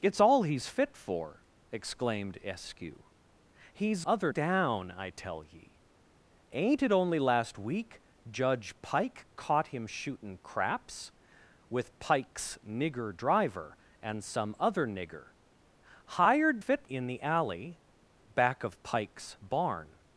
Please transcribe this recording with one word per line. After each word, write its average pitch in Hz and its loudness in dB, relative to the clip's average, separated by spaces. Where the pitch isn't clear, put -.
"It's 202 2
all 240 10
he's 147 0
fit - -2
for!" 82 -6
exclaimed 104 -4
Eskew. 90 -10
"He's 202 -2
other 185 0
down, 147 0
I 92 -8
tell 80 -10
ye. 82 -20
Ain't 220 2
it 254 2
only 180 4
last 120 2
week 143 -6
Judge 123 0
Pike - -2
caught 156 2
him 117 -6
shootin' 104 -10
craps - -4
with 120 -4
Pike's - 0
nigger 120 -4
driver 120 0
and 107 -6
some 107 -4
other 180 0
nigger 85 -10
hired 254 4
fit 262 -2
in 127 -4
the 123 -4
alley 143 -2
back 127 4
of - -8
Pike's - -4
barn." 101 -2